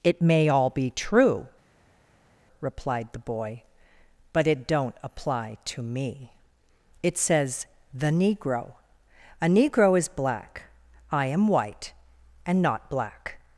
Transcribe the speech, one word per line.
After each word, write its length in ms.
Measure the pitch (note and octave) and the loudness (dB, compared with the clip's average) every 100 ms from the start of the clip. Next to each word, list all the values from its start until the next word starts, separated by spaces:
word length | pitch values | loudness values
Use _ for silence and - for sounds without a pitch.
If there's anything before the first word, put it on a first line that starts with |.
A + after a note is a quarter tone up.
"It 180 | F3 E3 | 0 2
may 280 | E3+ D#3+ D#3 | 4 4 4
all 200 | C#3 B2+ | 4 2
be 200 | C#3 C3 | 0 -4
true," 580 | - - A3 B3+ A2 - _ _ _ _ _ _ _ _ _ _ _ | -4 0 4 4 2 -8 _ _ _ _ _ _ _ _ _ _ _
replied 520 | D3 - C#3+ A#2+ A#2 | -10 -8 -6 -6 -6
the 60 | A#2 | -12
boy, 420 | A#2 A2+ A2 - _ _ _ _ - _ _ | -8 -8 -8 -10 _ _ _ _ -20 _ _
"but 160 | E3 D#3 | 0 2
it 200 | D3 B2 | 0 0
don't 280 | D3+ B2+ - | -2 -2 -8
apply 540 | C3 - D3+ B2 A2 A2 | -14 -8 -4 -4 -6 -12
to 180 | - - | -12 -10
me. 480 | A#2 B2 C3+ C#3 B2+ _ _ _ _ _ _ _ | -8 -6 -6 -8 -20 _ _ _ _ _ _ _
It 140 | F3 - | -4 -2
says 500 | - D#3+ C#3 B2 - _ _ | 0 2 0 -6 -14 _ _
'the 180 | B2+ D3+ | -4 0
negro.' 640 | E3 G3 G#3 C#3 A#2+ - - _ _ _ _ - - | 2 2 0 -2 -4 -6 -20 _ _ _ _ -20 -2
A 60 | E3+ | 4
negro 500 | F#3+ C#4+ B3 G3 F#3 | 4 4 4 4 4
is 120 | D#3+ | 0
black; 540 | - C3+ A2 - - - _ _ - - | -4 -2 -4 -8 -20 -20 _ _ -20 -6
I 160 | D3 C3 | -2 0
am 200 | D#3+ G#3+ | 0 2
white, 460 | E3 G#2+ G2+ - - _ _ - - | 2 0 -10 -18 -20 _ _ -20 -12
and 160 | - F#3 | -2 0
not 280 | E3+ A2+ - | 0 -2 -6
black." 500 | C3+ G#2 - - - _ | -6 -6 -10 -16 -16 _